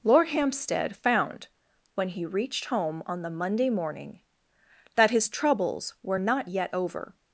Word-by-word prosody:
Lord 310 Hz, +9 st, +7 dB
Hampstead 280 Hz, -2 st, 0 dB
found, -, -, +1 dB, 0.5 s
when 190 Hz, -1 st, -1 dB
he 175 Hz, -1 st, -6 dB
reached 210 Hz, +10 st, -2 dB
home 160 Hz, -9 st, -2 dB
on 180 Hz, 0 st, -5 dB
the 170 Hz, -, -6 dB
Monday 190 Hz, +10 st, 0 dB
morning, 170 Hz, -10 st, -5 dB, 0.7 s
that 225 Hz, -1 st, +8 dB
his 225 Hz, -2 st, +3 dB
troubles 270 Hz, -8 st, 0 dB
were 190 Hz, 0 st, -1 dB
not 240 Hz, +6 st, 0 dB
yet 185 Hz, 0 st, -2 dB
over. 180 Hz, -2 st, -4 dB
200 Hz, 145 wpm, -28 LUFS, 180-255 Hz, 0.7 s, that